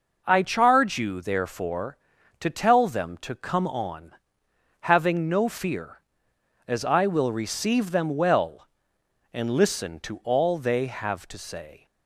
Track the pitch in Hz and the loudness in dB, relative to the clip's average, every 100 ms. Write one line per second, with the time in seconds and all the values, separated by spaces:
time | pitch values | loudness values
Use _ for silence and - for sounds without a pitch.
0 | _ _ - 190 185 - 240 254 233 - | _ _ 2 2 2 4 6 6 2 -2
1 | 107 92 92 98 90 - 90 87 113 - | -4 -4 -2 -2 -2 -4 -4 -4 -6 -12
2 | _ _ _ _ 170 - 208 240 233 110 | _ _ _ _ -6 0 4 6 4 -2
3 | 85 87 - 120 - 180 180 127 98 80 | -6 -8 -12 -10 -2 -2 -2 -4 -6 -8
4 | 82 - _ _ _ _ _ _ - 170 | -16 -20 _ _ _ _ _ _ 2 4
5 | 170 170 160 185 233 - 185 107 80 - | 4 0 0 0 0 -4 -6 -6 -8 -20
6 | _ _ _ _ _ _ - 120 123 160 | _ _ _ _ _ _ -6 -4 2 2
7 | 196 160 127 113 110 - 208 247 196 175 | 2 0 0 -2 -4 -4 0 0 0 -2
8 | 160 143 180 135 82 73 _ _ _ _ | -2 0 4 4 2 -8 _ _ _ _
9 | _ _ _ 120 117 127 202 - 90 82 | _ _ _ -6 -2 2 2 0 -8 -10
10 | - 104 117 127 170 170 123 123 131 - | -12 -10 -2 0 2 0 -2 -2 -2 -6
11 | 107 95 - 101 - 85 76 78 _ _ | -6 -6 -8 -16 -12 -14 -14 -20 _ _